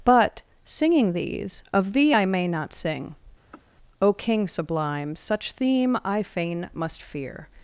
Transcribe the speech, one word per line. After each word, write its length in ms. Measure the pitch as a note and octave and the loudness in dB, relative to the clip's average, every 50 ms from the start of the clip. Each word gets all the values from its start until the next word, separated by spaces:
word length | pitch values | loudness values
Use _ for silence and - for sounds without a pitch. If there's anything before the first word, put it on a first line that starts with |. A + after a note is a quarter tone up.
| _ | _
But, 380 | B3 B3 A#3+ G#3 - - - _ _ _ _ _ | 6 6 6 6 4 0 -10 _ _ _ _ _
singing 480 | - - - D#4 D#4+ E4+ D4+ A#3 F#3 E3+ | -4 0 2 2 4 4 4 4 2 2
these, 480 | F3 C#3+ - - - - G3 - - - _ | -2 -4 -4 -6 -6 -8 -8 -10 -12 -10 _
of 220 | - G3 F#3+ G3 G3+ | 0 0 0 2 2
thee 220 | C4+ C#4+ D4+ | 2 4 4
I 120 | C#4+ G#3+ G3 | 4 4 2
may 220 | F#3+ F#3+ F#3 F3+ | 2 0 0 0
not 260 | F3 E3+ D#3+ D3+ - | -2 -2 -4 -6 -6
sing, 440 | - - - E3 D#3 C3 C3+ - D3+ _ _ - - _ _ _ - - _ _ _ _ - _ _ _ | -8 -6 -4 -4 -4 -4 -8 -12 -14 _ _ -20 -20 _ _ _ -20 -20 _ _ _ _ -20 _ _ _
O 140 | G3 G3+ G3 | 2 2 2
King 340 | - - A#3 A3+ G#3+ G#3 E3+ | 2 0 0 0 0 0 -2
sublime! 680 | - - D#3+ - E3 D#3 D3+ D3 D3 D3 D3 D3 D#3 | -2 -6 -4 -2 -2 -2 -2 -2 -4 -4 -6 -6 -8
such 380 | - - - G#3+ G#3+ - - | -8 -4 -4 -4 -4 -4 -10
theme 460 | - - C4 C4 C4 B3+ B3+ B3+ B3 - | -6 -2 0 2 2 2 2 0 0 -2
I 200 | - G3 G3+ G#3+ | -2 -2 -2 -2
fain 480 | G3+ - - F3+ E3+ E3+ E3+ E3+ F3 - | -2 -4 -4 -4 -4 -4 -4 -6 -8 -8
must 300 | - D#3+ E3 D#3+ - - | -6 -6 -6 -6 -6 -10
fear. 480 | - - - D3 C3+ B2 - - D3+ - _ - | -14 -12 -10 -10 -10 -10 -12 -14 -18 -18 _ -20